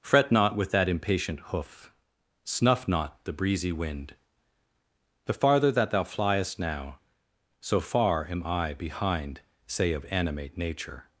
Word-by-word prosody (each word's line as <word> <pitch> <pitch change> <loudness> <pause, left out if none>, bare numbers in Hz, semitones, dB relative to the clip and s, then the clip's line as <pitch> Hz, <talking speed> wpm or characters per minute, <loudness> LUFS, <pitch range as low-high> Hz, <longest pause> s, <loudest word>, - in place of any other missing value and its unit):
Fret 140 -1 +5
not 105 -2 +5
with 100 -2 -2
that 95 -2 +4
impatient 85 -3 -1
hoof, - - -8 0.5
snuff 125 +1 +3
not 80 -5 -2
the - - -6
breezy 95 -2 0
wind, 75 -4 -6 1.1
The - - -1
farther 140 0 +5
that 120 -4 +2
thou 100 -3 +2
fliest 100 -1 -1
now, 75 -6 -5 0.6
so - - +1
far 80 -1 +1
am 90 -1 -5
I 85 -3 -2
behind 80 -2 -4 0.3
say 85 -2 +1
of; 75 -3 -6
ANIMATE 75 -6 -3
NATURE. 85 -2 -6
90 Hz, 140 wpm, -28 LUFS, 80-100 Hz, 1.1 s, Fret